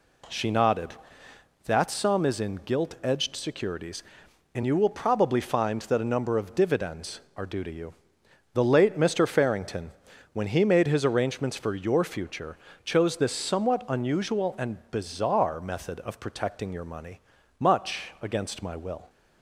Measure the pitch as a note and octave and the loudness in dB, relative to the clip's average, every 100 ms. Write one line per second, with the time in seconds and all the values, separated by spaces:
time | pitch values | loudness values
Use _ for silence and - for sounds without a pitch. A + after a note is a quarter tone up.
0 | _ _ - - A2+ A2 A2+ G2 E2 - | _ _ -12 -4 0 4 4 4 -4 -14
1 | - - - - _ _ - A2+ D3 - | -20 -20 -20 -20 _ _ 0 2 2 0
2 | G#3 G3 D3 A2 G#2 F#2+ - C3 E3 - | 0 2 2 0 -4 -6 -2 -2 -2 -4
3 | B2 C#3 - - - - G#2 E2+ E2 E2+ | -2 -2 -2 -6 -10 -6 -6 -6 -8 -12
4 | - - - _ _ B2+ A#2+ D#3 G#3 - | -16 -20 -20 _ _ -4 0 2 2 0
5 | A3 A#3+ D#3+ B2 - B2 G#2+ A2+ - A#2+ | 0 4 4 2 0 0 0 -2 0 0
6 | A#2 A#2+ A#2 A2+ G2+ - F#3+ C#3+ F#2 D#2+ | 2 -2 0 -2 0 0 2 2 -2 -8
7 | D#2+ - _ - F#2+ G2 E2+ D#2+ E2 - | -12 -14 _ -12 -6 -6 -6 -8 -12 -14
8 | _ _ _ _ _ B2 A#2+ D3 G#3 D3+ | _ _ _ _ _ 2 6 8 6 6
9 | E3 - D#3+ - C3+ G#2 F#2 F#2 E2 - | 2 4 4 4 4 2 -4 -8 -10 -16
10 | - - - A2 G#2 C#3 G#3 F3 D#3+ D3 | -20 -20 -10 -6 0 2 6 6 4 2
11 | C3+ A#2 B2+ - C3+ - A2+ G2 G2 C#3+ | 2 2 0 -2 -6 -4 -4 -2 0 0
12 | F3 A2 E2+ - D#2+ - - - - E3 | 0 -4 -8 -8 -12 -14 -20 -14 0 2
13 | E3+ E3 C3+ - - F#3+ A3+ B3 A#3+ B2+ | 2 2 -2 0 -2 0 0 0 -2 -2
14 | B2 D#3 G3 G#3+ F#3 - B2 G2+ _ A2 | 0 -2 0 -2 -2 -4 -6 -6 _ -6
15 | F2 E2+ A2+ G#3 G2+ D#2+ F#2 F2+ - E2+ | -6 -4 0 2 2 -2 -6 -6 -8 -8
16 | - - G#2+ - G#2 - G2 F2 E2+ D#2+ | -10 -10 -12 -4 -6 -4 -8 -8 -10 -12
17 | E2+ F#2 _ _ _ _ D#3 D#3 - - | -14 -18 _ _ _ _ 2 2 -2 -10
18 | - - A2 G#2+ F#2+ - F2+ E2 F2+ D#2+ | -12 -10 -4 -4 -4 -8 -8 -8 -8 -10
19 | - _ _ _ | -12 _ _ _